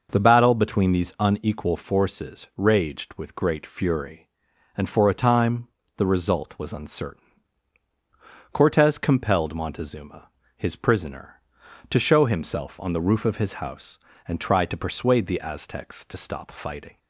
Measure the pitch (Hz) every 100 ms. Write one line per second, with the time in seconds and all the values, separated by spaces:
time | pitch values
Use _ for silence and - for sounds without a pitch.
0 | _ 104 110 120 123 117 107 - 95 90
1 | 87 - 104 101 110 107 90 82 - 98
2 | 95 - - - - - 101 107 80 67
3 | - - 76 - 90 78 - - 90 80
4 | 71 80 _ _ _ _ _ - 98 -
5 | 104 95 123 120 117 120 120 _ _ -
6 | 95 92 87 85 - - 76 73 76 -
7 | - - _ _ _ _ _ _ _ _
8 | _ _ - - _ - 151 156 151 -
9 | - 131 - 92 80 80 80 71 76 76
10 | 73 78 _ _ _ _ 90 - - 113
11 | 80 69 - _ _ _ - - - 131
12 | - 156 131 92 - 90 69 - 92 85
13 | 87 110 - - 101 - 71 67 - -
14 | _ _ - 85 - 95 87 82 90 -
15 | 123 127 95 90 80 76 - 78 - -
16 | - - - 73 80 - 78 73 - _